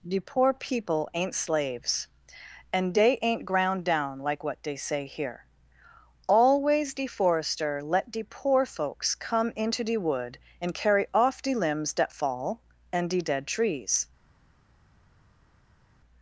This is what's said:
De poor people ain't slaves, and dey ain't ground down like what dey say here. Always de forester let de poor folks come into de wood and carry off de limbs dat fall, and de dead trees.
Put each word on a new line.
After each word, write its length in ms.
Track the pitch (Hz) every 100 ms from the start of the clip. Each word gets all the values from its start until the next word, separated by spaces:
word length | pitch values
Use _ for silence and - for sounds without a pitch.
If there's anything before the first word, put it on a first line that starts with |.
| 175
De 120 | 185
poor 320 | - 262 262
people 560 | 262 - 247 208 156 156
ain't 220 | 170 180
slaves, 720 | - - 156 139 120 - - - _ - - - - -
and 180 | 185 185
dey 280 | 180 220 269
ain't 240 | 233 226
ground 400 | 190 190 185 190
down 320 | 175 160 139 135
like 240 | 139 147
what 160 | 151 -
dey 120 | 151
say 300 | 139 - 147
here. 400 | 139 - 135 113 - _ _ _ - - _ _ -
Always 680 | 208 254 277 285 294 285
de 100 | -
forester 800 | 269 - 185 165 151 - 151 143
let 280 | 147 180 -
de 140 | 226
poor 400 | 214 - 277 262
folks 500 | 262 - 143 - -
come 380 | - - 226 226 -
into 280 | 220 220
de 140 | 226 226
wood 400 | 165 131 123 - - _
and 120 | 180
carry 320 | - 214 202 202
off 300 | 202 247 -
de 120 | 269
limbs 380 | 247 165 151 151
dat 220 | - 151
fall, 480 | - 143 123 143 226 _ _ _
and 160 | 180 175
de 100 | 180
dead 260 | 160 139 139
trees. 600 | - 226 143 101 - - _ _ _ _ _ _ _ _ _ _ _ _ _ _ _ _ _ _ _ _ _